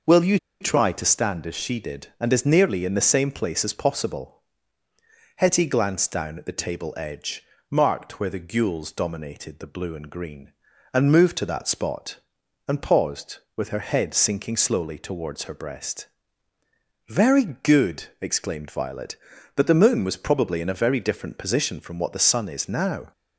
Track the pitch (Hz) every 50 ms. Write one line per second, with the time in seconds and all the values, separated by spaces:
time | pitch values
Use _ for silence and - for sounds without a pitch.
0 | _ - 170 175 170 185 208 190 _ _ _ _ - - - 143 117 95 87 -
1 | - - - - 120 104 92 85 76 82 82 - - - 123 113 - 78 71 71
2 | - - _ _ 120 120 127 120 - 143 156 175 196 160 107 90 90 92 98 101
3 | - - - 135 135 139 135 - 110 87 82 - - - - - - 139 - -
4 | - 107 - 69 65 - _ _ _ _ _ _ _ _ _ _ _ _ _ _
5 | _ _ _ _ _ _ _ - 185 185 - - 175 139 135 120 101 98 95 87
6 | - - - 92 78 78 78 80 - - 85 - - 90 87 82 85 78 - -
7 | 80 76 76 71 - - - - _ _ _ _ _ _ 139 151 151 123 87 -
8 | - - - - 104 95 85 92 87 82 107 117 117 101 85 80 78 - - -
9 | 92 85 82 80 76 73 73 - - 82 71 _ - 73 _ 90 90 87 82 76
10 | 80 76 - 87 87 80 73 69 67 - _ _ _ _ _ _ _ _ - 127
11 | 139 139 151 165 180 170 175 - - 87 82 - - - - _ - 80 - -
12 | - - - - _ _ _ _ _ _ _ _ _ - 143 143 - - 175 135
13 | 87 73 71 - - - - - _ _ _ - 104 - 107 104 - - - 135
14 | 104 80 - - - - 104 95 - - 113 - - - 117 92 82 78 78 73
15 | - - 98 87 82 76 71 - - - 76 - 76 73 67 - - - - -
16 | - _ _ _ _ _ _ _ _ _ _ _ _ _ _ _ _ _ _ _
17 | _ - 110 147 214 254 269 277 247 180 123 - - 147 151 147 117 90 78 -
18 | - - _ _ 101 87 - - - 98 85 76 76 73 - - 67 65 67 65
19 | - - - _ _ - - - - _ _ - 139 - 165 160 185 254 247 123
20 | 95 92 - - - - 147 139 117 95 87 85 85 92 95 - 117 120 139 123
21 | 98 - - - - - - - - 92 107 147 - - 92 71 - - 87 87
22 | 87 - - - - - - 120 110 87 73 67 - - 101 139 185 196 143 82
23 | 58 - _ _ _ _ _